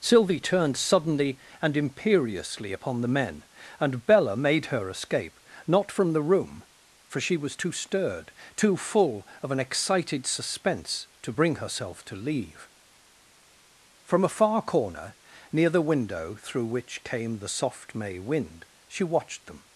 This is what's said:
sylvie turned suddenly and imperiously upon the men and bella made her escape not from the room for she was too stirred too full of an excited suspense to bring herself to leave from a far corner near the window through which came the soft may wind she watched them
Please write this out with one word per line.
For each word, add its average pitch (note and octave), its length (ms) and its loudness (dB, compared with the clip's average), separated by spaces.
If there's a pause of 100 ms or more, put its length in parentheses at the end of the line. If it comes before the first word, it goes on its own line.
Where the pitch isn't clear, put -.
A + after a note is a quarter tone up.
sylvie F#3+ 360 6
turned D#3 380 2
suddenly D3+ 600 2 (240)
and D3+ 160 0
imperiously B2+ 960 0
upon A#2+ 280 -4
the A#2+ 60 0
men A#2 380 0 (340)
and C3 240 -2
bella E3 320 6
made D3 300 2
her G#2 240 -4
escape F#2 500 -6 (280)
not F#3+ 240 2
from F3+ 220 2
the D#3 100 2
room D3 420 0 (380)
for - 180 -8
she F3+ 160 0
was C#3+ 180 -6
too F3 200 -4
stirred A#2 580 -4 (240)
too G3+ 220 4
full C3+ 500 0 (160)
of C3+ 80 -4
an C3+ 80 0
excited D3+ 680 -2
suspense - 840 -4 (140)
to A#2+ 120 -8
bring D3 240 2
herself G2+ 500 -8
to - 100 -12
leave A2 540 -6 (1300)
from F3+ 200 4
a E3+ 120 0
far A3 260 4
corner F#2+ 540 -2 (360)
near D#3+ 200 4
the E3 160 2
window G2+ 480 -2
through A#2 320 -6
which A#2 360 -6
came A2+ 360 -6
the G2 100 -10
soft - 460 -6
may G2+ 240 -8
wind F#2+ 480 -6 (200)
she - 160 -6
watched - 440 -4
them - 180 -18 (100)